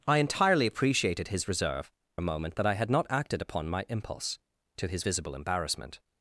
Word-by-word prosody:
I 150 +1 +7
entirely 155 +1 +5
appreciated 130 -5 +2
his 95 -5 -2
reserve, - - -1 0.2
a 85 - -6
moment 80 -1 -3
that 105 - 0
I 105 - +5
had 115 +3 -1
not 140 - +4
acted 135 +2 -1
upon 80 - -5
my 95 +3 -2
impulse, 115 -2 -4 0.4
to 95 - -3
his 90 -1 -4
visible 90 -7 -1
embarrassment. 85 +3 -3
100 Hz, 185 wpm, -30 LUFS, 85-130 Hz, 0.4 s, I